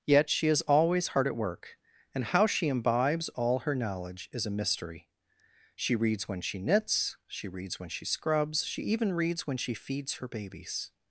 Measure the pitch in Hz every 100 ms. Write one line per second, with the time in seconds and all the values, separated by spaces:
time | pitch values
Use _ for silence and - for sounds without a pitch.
0 | - 143 156 - 156 151 - 147 165 180
1 | - 139 131 117 101 85 - - _ _
2 | _ 135 117 175 214 - 156 127 117 117
3 | 135 165 160 - 120 127 151 135 110 92
4 | 90 92 - 120 107 101 104 - 85 85
5 | _ _ _ _ _ _ _ - - 113
6 | 110 110 - 92 - 98 101 208 - -
7 | - - _ - 98 92 92 - 87 -
8 | - - 160 156 151 156 - - - 220
9 | 214 170 165 170 - 131 - 113 - 135
10 | 135 - 123 110 101 82 87 - - _
11 | _